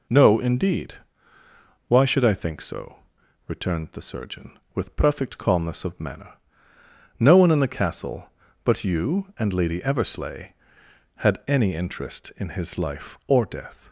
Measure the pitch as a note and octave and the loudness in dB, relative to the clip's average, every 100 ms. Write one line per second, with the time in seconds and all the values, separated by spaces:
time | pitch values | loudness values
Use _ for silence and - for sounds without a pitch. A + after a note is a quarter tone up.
0 | _ B2+ B2 A2 B2 B2 G3 A#2+ - - | _ 6 6 6 2 0 0 -2 -6 -16
1 | _ _ _ _ _ _ _ _ _ B2 | _ _ _ _ _ _ _ _ _ 4
2 | C3+ C#3 A#2+ G2 E2+ D#2 - G1+ G#1 - | 4 2 2 2 -4 -8 -10 -10 -10 -18
3 | _ _ _ _ - E2+ - E2 D#2+ - | _ _ _ _ -12 -6 -2 -4 -4 -12
4 | - B1+ B1+ - - - _ - - - | -10 -12 -12 -14 -16 -20 _ -8 -6 0
5 | D3 - C3 - - F2+ E2+ - F2 - | 0 2 -8 -4 0 0 -2 -6 -8 -8
6 | D2+ D2 - - _ _ _ _ _ _ | -10 -10 -18 -20 _ _ _ _ _ _
7 | _ _ A#2+ F#3 F3+ D3+ C3+ - F2+ - | _ _ 6 8 6 4 0 -2 -4 -2
8 | C#2 A1+ - _ _ _ - A2+ G2 E2 | -8 -10 -14 _ _ _ -2 0 0 0
9 | G2+ F#3+ F#3+ - A2 F#2 E2+ E2+ C3+ C#3+ | 0 -2 -6 -4 -2 0 0 -2 -4 -2
10 | G2 - D2 C#2+ F2+ _ _ _ _ _ | -4 -6 -8 -10 -16 _ _ _ _ _
11 | _ _ G#2+ G2 - C#3 G2+ D#2+ F2 - | _ _ 0 0 -2 0 0 0 -6 -6
12 | C2+ - - - F#2 G2 E2 - D#2 C#2+ | -10 -10 -14 -10 -8 -6 -6 -4 -4 -6
13 | - - - C3 G#2+ C2+ - - - | -14 -20 0 0 0 -8 -12 -20 -20